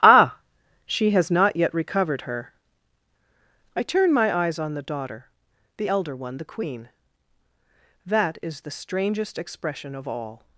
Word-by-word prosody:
Ah! - - +11 0.5
she 215 -3 +2
has 180 -5 +4
not 190 +4 +5
yet 170 -1 +2
recovered 165 -3 0
her! 120 -1 -7 1.2
I - - 0
turn 375 -1 +4
my 225 - +4
eyes 170 -2 0
on 155 -1 -3
the 145 - -5
daughter 135 -4 -7 0.5
the 210 -2 -2
elder 190 -8 -1
one 130 0 -8
the 160 - -9
queen. 125 - -8 1.2
That 205 -4 +1
is 160 -3 -8
the 150 - -11
strangest 205 +7 -3
expression 150 -4 -7
of 135 - -11
all. 115 -1 -8
165 Hz, 145 wpm, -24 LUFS, 135-195 Hz, 1.2 s, Ah